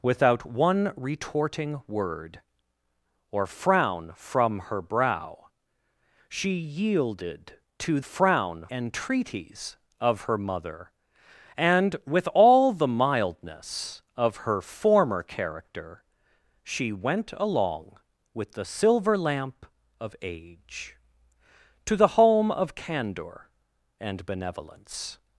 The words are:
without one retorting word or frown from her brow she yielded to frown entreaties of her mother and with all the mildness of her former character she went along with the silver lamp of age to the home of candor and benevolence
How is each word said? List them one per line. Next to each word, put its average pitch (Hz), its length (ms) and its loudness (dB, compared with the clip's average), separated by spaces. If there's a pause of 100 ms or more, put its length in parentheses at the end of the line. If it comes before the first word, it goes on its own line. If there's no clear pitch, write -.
without 123 420 4
one 185 500 2
retorting 147 880 -6
word 85 560 -6 (880)
or 101 160 0
frown 95 720 0
from 113 420 0
her 98 240 -6
brow 90 680 -2 (760)
she - 260 -4
yielded 147 1040 -2 (180)
to 151 220 0
frown 107 720 0
entreaties - 1080 -6 (240)
of 120 220 2
her 110 160 0
mother 90 520 -6 (680)
and 180 480 2
with 170 300 0
all 254 380 8
the 156 160 2
mildness 113 1120 -2 (140)
of 117 220 0
her 104 220 0
former 156 600 2
character 82 840 -10 (600)
she 117 280 -4
went 131 460 -4
along 95 640 -2 (340)
with 110 200 -8
the 101 100 -6
silver 214 520 2
lamp 143 500 -4 (340)
of 110 200 -10
age 85 800 -14 (880)
to 220 100 0
the 190 200 4
home 220 340 6
of - 240 -4
candor 95 760 -8 (500)
and 95 260 -8
benevolence 90 960 -10 (200)